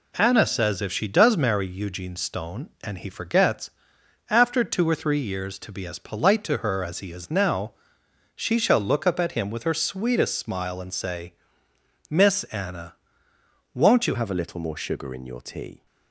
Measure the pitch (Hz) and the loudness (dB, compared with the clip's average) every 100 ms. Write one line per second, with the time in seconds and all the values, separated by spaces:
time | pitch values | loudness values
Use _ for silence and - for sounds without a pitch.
0 | _ - 220 247 143 - 110 95 98 - | _ 0 4 6 4 2 0 2 -2 -2
1 | 104 160 233 202 127 104 95 90 101 90 | 2 6 6 6 2 2 0 -2 -4 -4
2 | 90 87 - 92 82 95 160 _ - 95 | -6 -6 -6 -6 -6 -8 -10 _ -8 -8
3 | 98 - 98 180 160 - - _ _ _ | -8 -10 0 4 4 0 -10 _ _ _
4 | _ _ _ 220 240 262 214 - 160 160 | _ _ _ 4 4 2 0 0 2 2
5 | 151 147 117 95 95 - - 98 87 90 | 0 0 0 -4 -4 -8 -10 -8 -8 -8
6 | - 107 160 214 - 123 110 95 87 85 | -8 2 4 2 0 -2 0 -2 -4 -6
7 | 90 87 85 170 196 95 110 _ _ _ | -8 -10 -4 0 0 0 -4 _ _ _
8 | _ _ _ - - 233 - 131 101 147 | _ _ _ -8 -2 0 4 2 4 2
9 | 185 175 170 - 101 113 165 160 - 190 | 2 0 -2 -2 -4 -2 -2 -2 -4 -4
10 | 233 240 120 - - 92 90 92 90 - | -2 0 0 -2 -4 -4 -4 -6 -8 -6
11 | 95 87 85 _ _ _ _ _ _ _ | -6 -6 -10 _ _ _ _ _ _ _
12 | _ 156 202 - - 104 92 90 85 _ | _ 4 4 2 -4 -6 -6 -8 -12 _
13 | _ _ _ _ _ _ _ 123 165 240 | _ _ _ _ _ _ _ 4 6 6
14 | - 113 104 92 80 90 80 76 - 78 | 2 -2 0 0 -2 -4 -6 -6 -4 -4
15 | 67 64 64 62 - 78 52 50 _ _ | -4 -8 -8 -10 -10 -10 -10 -12 _ _
16 | _ | _